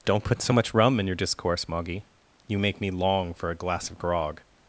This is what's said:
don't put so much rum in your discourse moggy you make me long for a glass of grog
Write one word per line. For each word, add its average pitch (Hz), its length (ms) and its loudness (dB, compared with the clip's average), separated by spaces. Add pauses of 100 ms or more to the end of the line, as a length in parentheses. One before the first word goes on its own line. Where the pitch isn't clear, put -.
don't 101 180 2
put - 180 0
so - 120 0
much 120 220 2
rum 113 260 6
in 98 80 0
your 92 80 -2
discourse 87 520 -2
moggy 85 380 -6 (420)
you 104 100 0
make 98 220 0
me 101 100 -2
long 92 440 0
for 85 160 -6
a 85 60 -4
glass 90 340 -4
of - 80 -14
grog 82 440 -2 (260)